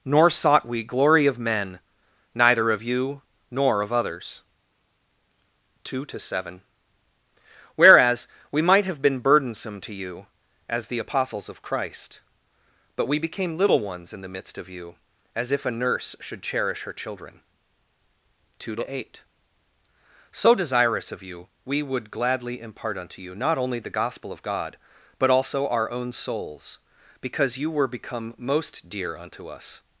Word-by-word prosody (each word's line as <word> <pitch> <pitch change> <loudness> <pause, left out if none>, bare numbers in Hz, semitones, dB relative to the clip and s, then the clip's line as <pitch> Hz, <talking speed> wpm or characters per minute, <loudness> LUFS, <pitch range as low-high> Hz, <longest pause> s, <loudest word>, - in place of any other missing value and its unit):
Nor 155 +5 +6
sought 150 -5 +4
we 120 -1 -3
glory 145 +6 +5
of 135 -4 +2
men, 105 -6 -2 0.5
neither 120 -1 +6
of 110 -1 -1
you, 130 +4 -2 0.3
nor 130 -5 +2
of 105 +2 -4
others. 120 -1 -3 1.4
Two 130 +2 -6
to - - -10
seven. 90 0 -6 1.1
Whereas 120 -1 +9 0.2
we 155 +2 +1
might 190 +3 +6
have 180 -7 -5
been 135 -2 +3
burdensome 120 -7 +2
to 105 - -9
you, 95 -3 -9 0.4
as 115 -1 -3
the 120 -1 -3
apostles 130 -5 -2
of - - -14
Christ: - - -6 0.7
but - - -1
we 145 +2 +1
became 165 +1 -4
little 200 +2 +5
ones 90 -4 -8
in 100 - -11
the 95 - -10
midst 95 0 -10
of 90 - -10
you, 90 -2 -12 0.4
as 120 +3 -3
if 140 0 -1
a - - 0
nurse 125 +2 -2
should - - -11
cherish - - -2
her - - -8
children: - - -11 1.2
two 110 - -8
to 120 +4 -6
eight. 135 - -9 1.1
So 235 +1 +6
desirous 125 - +1
of - - -10
you, 90 -1 -13 0.2
we 140 +3 -1
would 130 -6 -5
gladly 125 0 -2
impart 110 -2 -7
unto 90 +1 -11
you 90 0 -12
not 135 +8 0
only 125 -1 -2
the - - -9
gospel - - -3
of - - -12
God - - -5 0.4
but 130 - +4
also 135 +2 +2
our 115 -2 -1
own 125 0 -5
souls: 75 -9 -7 0.4
because 130 -1 -1
you 150 +4 -2
were 145 -4 +1
become 120 -2 -8
most 140 +5 -3
dear 90 -5 -5
unto - - -14
us. - - -9
125 Hz, 155 wpm, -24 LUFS, 110-140 Hz, 1.4 s, Whereas